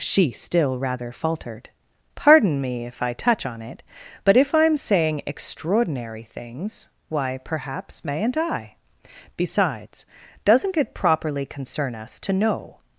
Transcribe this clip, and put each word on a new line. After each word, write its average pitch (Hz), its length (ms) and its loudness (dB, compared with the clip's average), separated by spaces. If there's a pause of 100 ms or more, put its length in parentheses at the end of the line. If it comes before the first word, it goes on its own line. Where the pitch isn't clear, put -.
She 160 280 4
still 131 480 0
rather 123 320 -4
faltered. 123 580 -6 (460)
"Pardon 233 440 6
me 123 280 -2
if - 140 -10
I 123 120 -2
touch - 320 0
on 117 160 -8
it, 113 220 -14 (400)
but 196 120 6
if 277 180 4
I'm 320 220 4
saying 160 500 0
extraordinary 143 960 -4
things, 120 680 -8 (220)
why, 131 280 -2
perhaps, - 640 -6
mayn't 196 340 -2
I? 202 380 -4 (600)
Besides, - 680 -2 (380)
doesn't 269 340 4
it 262 160 0
properly 156 500 0
concern 135 500 -4
us 110 260 -10
to - 120 -4
know?" 190 480 -2 (200)